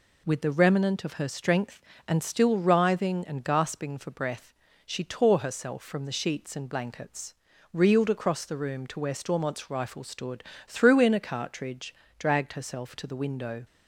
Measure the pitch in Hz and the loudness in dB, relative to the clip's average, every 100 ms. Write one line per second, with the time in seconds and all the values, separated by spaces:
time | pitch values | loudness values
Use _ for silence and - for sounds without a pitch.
0 | _ _ 165 151 156 143 180 196 196 196 | _ _ -4 -2 0 4 6 6 2 -2
1 | 151 - 139 - - 175 202 - _ - | -6 -6 -6 -2 2 2 0 -10 _ -20
2 | - 160 - - 233 214 180 175 180 185 | -2 -2 0 2 2 4 4 4 4 2
3 | 190 185 175 143 123 147 160 - 147 139 | -2 -4 -6 -8 0 0 0 -6 -10 -10
4 | - - 131 123 _ _ _ _ - - | -12 -8 -8 -8 _ _ _ _ -10 -8
5 | 170 - 233 185 131 - 127 131 - 151 | -8 2 4 4 0 -8 -10 -12 -10 -8
6 | 139 - 175 147 - 147 131 131 123 - | -6 -4 -4 -4 -8 -12 -8 -8 -8 -12
7 | - - - _ _ _ _ 165 190 220 | -16 -14 -16 _ _ _ _ 2 6 6
8 | 220 208 190 156 - 143 143 135 131 - | 4 0 0 -2 -6 -6 -6 -6 -10 -6
9 | 147 139 - 170 151 143 - 131 127 - | -6 -6 -4 -2 -2 -6 -8 -8 -6 -10
10 | 131 - 127 123 - - - - 233 269 | -16 -10 -10 -10 -16 -20 -16 6 8 8
11 | 233 214 - 120 - - 131 127 - _ | 6 2 -2 -8 -8 -10 -10 -10 -14 _
12 | _ _ 156 147 143 - - 127 123 - | _ _ 0 0 0 -10 -10 -10 -12 -14
13 | 135 131 143 135 120 117 120 _ | -12 -6 -6 -6 -8 -10 -14 _